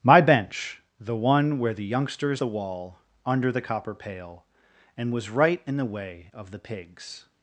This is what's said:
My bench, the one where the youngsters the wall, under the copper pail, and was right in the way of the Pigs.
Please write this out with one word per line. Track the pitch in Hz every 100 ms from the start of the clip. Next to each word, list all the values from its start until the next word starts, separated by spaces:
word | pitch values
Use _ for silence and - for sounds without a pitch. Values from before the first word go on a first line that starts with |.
My | 127 170
bench, | 156 131 92 - - - _ _
the | 107
one | 113 120 143 147 143
where | 117
the | 104
youngsters | 101 123 139 - 143 135
the | 127
wall, | 104 98 90 90 92 _ _ 127
under | 131 127
the | 120
copper | - 110 107
pail, | 104 104 92 87 87 _ _ _ _ _ -
and | 120
was | 120 101
right | 117 160 175 -
in | 139
the |
way | 123 104 98 87 85
of | - 95
the | 101
Pigs. | - 104 87 87 - - _ _